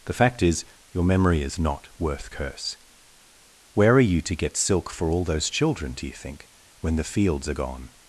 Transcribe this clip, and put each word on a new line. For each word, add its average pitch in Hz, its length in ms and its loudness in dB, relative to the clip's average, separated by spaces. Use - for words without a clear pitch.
The - 80 -4
fact 123 280 2
is, 85 240 2
your 90 100 0
memory 90 380 4
is 69 180 -6
not 76 380 -2
worth 76 340 -4
curse. - 480 -10
Where 107 220 6
are 135 60 8
you 90 220 4
to 92 120 -4
get 78 220 -4
silk - 340 0
for 82 200 -2
all 87 140 0
those 78 260 -2
children, 82 420 -2
do 69 140 -10
you 65 60 -10
think, - 360 -14
when 80 140 -2
the 80 100 -2
fields 78 440 0
are 73 60 -4
gone?" 65 380 -8